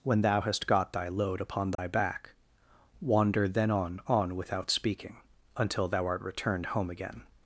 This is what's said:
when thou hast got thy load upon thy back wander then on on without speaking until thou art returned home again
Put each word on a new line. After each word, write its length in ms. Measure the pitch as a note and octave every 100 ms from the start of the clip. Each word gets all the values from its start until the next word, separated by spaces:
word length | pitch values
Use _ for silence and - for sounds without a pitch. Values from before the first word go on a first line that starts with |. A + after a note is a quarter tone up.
when 180 | C3+ G#2+
thou 200 | G#2 G#2
hast 240 | G#2 -
got 280 | - G2+ F2+
thy 160 | F#2 F2+
load 320 | F#2+ G2 F#2
upon 280 | F2+ - G2
thy 160 | F#2
back 460 | F2+ A2 F#2+ - - - _ _ _ - _ -
wander 480 | C#3 G#2+ G#2 G#2 G2
then 220 | G#2+ A2
on 320 | G#2 F2 F2+ -
on 280 | A#2 F2+
without 360 | F2+ F2+ F#2+ -
speaking 460 | - A2 G2 - - _ - _ -
until 300 | G#2+ - F2+
thou 200 | F#2+ F2+
art 160 | F2+
returned 440 | F#2+ - A2+ F#2 E2+
home 220 | G#2+ F2+
again 320 | F2 F#2 A2+ - -